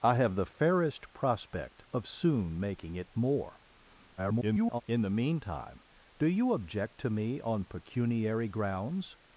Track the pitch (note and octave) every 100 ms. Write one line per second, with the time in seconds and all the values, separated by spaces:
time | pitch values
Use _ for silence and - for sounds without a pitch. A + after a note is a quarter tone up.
0 | A#2 A#2+ A#2 F#2 F2+ - D#3 F#3 D#3+ -
1 | - - C3+ A2+ - F2+ C2+ - - B2+
2 | - - E3+ C3+ F2 E2 G2+ F#2+ E2 F2
3 | F2+ - B2 C#3 - - - - - -
4 | - - G2 A2 A2 G#2+ A#3 A#2+ - A#2
5 | G2+ G#2 C3 E3 - D2 - - - -
6 | - - D#3 F#3 B3+ F#3 F2 G#2 G#2+ -
7 | B2+ G#2+ A2 C3+ A2+ A2 F#2 F2 - B2
8 | A#2+ A#2 A2 A2 A2+ G2+ G2+ F#2+ A2+ F#3
9 | - - -